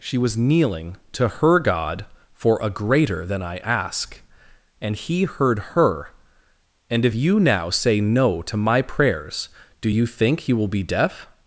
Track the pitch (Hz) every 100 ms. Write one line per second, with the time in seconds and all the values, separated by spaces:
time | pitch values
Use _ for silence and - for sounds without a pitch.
0 | - 127 123 110 123 165 139 82 82 92
1 | _ - 117 - 156 175 104 85 78 87
2 | - - _ _ 117 113 110 92 104 139
3 | 143 85 87 98 87 90 107 117 90 -
4 | - - - - - - _ _ 107 107
5 | - 175 185 - 131 110 - 170 143 78
6 | - - _ _ _ _ _ _ _ 117
7 | 120 110 151 208 165 98 85 - 123 107
8 | 104 120 127 85 82 104 107 123 135 -
9 | 139 80 76 - - - - _ 110 107
10 | 117 - 113 160 - 117 104 104 87 87
11 | 160 - - _